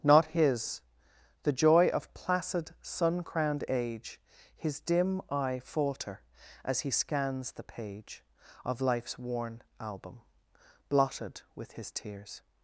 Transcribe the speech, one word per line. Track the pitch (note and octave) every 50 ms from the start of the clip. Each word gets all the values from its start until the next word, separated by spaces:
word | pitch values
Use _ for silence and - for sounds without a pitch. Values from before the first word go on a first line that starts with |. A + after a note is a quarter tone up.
| -
Not | D3 D3 D#3 E3
his | - - E3+ D#3 C#3+ B2+ A2+ - - - - _ _ _ _ _ _ _ _ _ _ _ _ _
the | D3+
joy | C3+ B2+ D#3 D#3 D#3 E3+ F3+ F3
of | - C#3+ - - _
placid, | - - - F3+ F3+ E3+ - - F3 D#3+ - - _
sun | - - - - F3 E3 F3 F3+ E3+
crowned | - - D#3+ D#3 D3+ D3 C#3+ -
age | - C3 B2 A#2+ A#2 A2+ A2 - - - _ _ _ _ - - - _
His | - - D#3 C#3+ -
dim | _ - E3+ F3 F3+ F#3+ F#3+ F#3 - -
eye | C#3+ C#3+ C3+ C3 B2+ B2+ -
falter | - - D#3+ D3 C#3 C3+ - - G#2+ G2 - _ _ _ - - - - - -
as | - B2+ -
he | - C#3
scans | - - - - D3+ C#3+ C#3 C#3 C3 C3 B2+ - -
the | - -
page | - - - A2+ G#2 G2 G#2 A2 - - - _ _ _ _ - - - - -
Of | C#3 B2+ A#2
Life's | C3 C3 B2 A#2+ - - -
worn | - B2 B2 A#2+ A#2+ A#2 A#2 A2+ A#2 - _ _ _
album, | A#2 A2 G2+ F#2+ - F#2+ F#2 A#2+ _ _ _ _ _ _ _ _ - - _ _ _ _
blotted | C#3+ C#3 C3+ C3 - - A#2 F#2 - - - _ _
with | - A#2 -
his | - - G#2+ -
tears. | _ - - G#2+ G2+ G2 G#2 - - - _ _ _ _